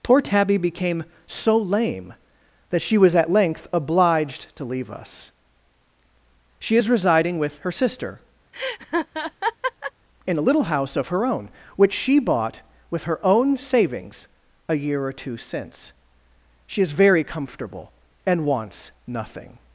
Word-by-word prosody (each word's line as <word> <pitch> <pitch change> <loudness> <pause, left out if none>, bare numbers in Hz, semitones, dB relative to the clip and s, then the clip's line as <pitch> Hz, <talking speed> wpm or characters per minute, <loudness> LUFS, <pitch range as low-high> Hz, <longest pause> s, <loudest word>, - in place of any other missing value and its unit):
Poor 260 +3 +6
Tabby 200 -4 +3
became 175 -2 -2 0.2
so 220 0 +2
lame 200 - -2 0.6
that 175 -2 0
she 220 - +2
was 185 -3 +7
at 165 -1 +4
length 185 -5 +2
obliged 165 -3 +1
to 140 - -9
leave 130 0 -6
us. - - -13 1.3
She 225 - +2
is 235 0 +4
residing 175 -6 +3
with 145 -1 -3
her 180 +3 -4
sister, 255 +7 -3 2.0
in 180 -3 0
a 150 - -1
little 290 - +3
house 140 -3 -2
of - - -1
her 185 +6 0
own, 105 - -3 0.3
which 200 0 +6
she 275 +3 +3
bought 270 - -1 0.3
with 170 -2 -4
her 165 +4 -4
own 245 +9 +4
savings 260 -2 -1 0.4
a 160 - +1
year 145 -1 -2
or 135 0 -4
two 130 -2 -9
since. - - -9 0.7
She 195 - 0
is 165 -6 -1
very 185 -2 +6
comfortable, 140 -5 -10 0.3
and 175 -4 +2
wants 115 -9 -3
nothing. - - -10
175 Hz, 140 wpm, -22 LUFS, 150-205 Hz, 2.0 s, was